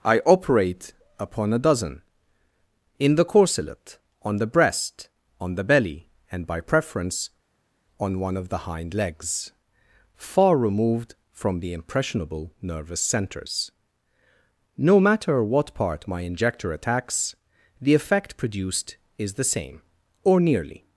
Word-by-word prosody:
I 110 +1 +5
operate 125 - +4 0.3
upon 110 0 -3
a 120 - +2
dozen, 145 -1 +1 1.0
in 140 +2 +4
the 170 - +6
corselet, 200 -1 +2 0.2
on 105 0 -2
the 115 - -1
breast, 110 - +2 0.3
on 90 0 -6
the 100 - -4
belly 95 - +2 0.2
and, 90 -3 -8
by 85 -1 -4
preference, 90 - -1 0.7
on 95 -2 -3
one 95 0 -3
of 95 -1 -7
the - - -5
hind 85 0 -9
legs, 85 -4 -3 0.7
far 190 -3 +4
removed 115 0 0 0.2
from 95 -4 -3
the 90 +1 -7
impressionable 85 - -5
nervous 85 -1 -6
centers. 100 -7 -2 1.0
No 190 +8 +6
matter 190 - +3
what 140 +7 0
part 95 -5 -4
my 90 -2 -6
injector 90 +7 -2
attacks, - - -2 0.4
the 140 +3 +4
effect 195 +7 +1
produced 95 -6 -4 0.2
is 100 -3 -5
the 135 +2 +2
same, - - -5 0.4
or 185 -1 +6
nearly. 145 - 0
105 Hz, 130 wpm, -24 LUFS, 90-140 Hz, 1.0 s, the